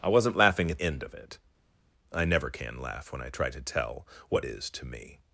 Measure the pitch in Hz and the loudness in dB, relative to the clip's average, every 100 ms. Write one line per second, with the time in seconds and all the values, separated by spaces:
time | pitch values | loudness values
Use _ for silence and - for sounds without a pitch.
0 | 92 117 117 95 104 92 85 80 87 69 | 6 6 6 6 6 6 0 0 -2 -2
1 | - - - - _ _ _ _ _ _ | -8 -12 -16 -20 _ _ _ _ _ _
2 | _ 82 82 85 65 - 60 62 64 52 | _ -2 2 2 0 -8 -10 -8 -8 -10
3 | - 67 60 - 65 65 65 - 55 64 | -10 -10 -10 -4 -4 -4 -4 -2 -4 -8
4 | - - - - 62 52 - - 65 58 | -16 -20 -2 -2 -2 -8 -10 -10 -12 -12
5 | - - _ | -16 -20 _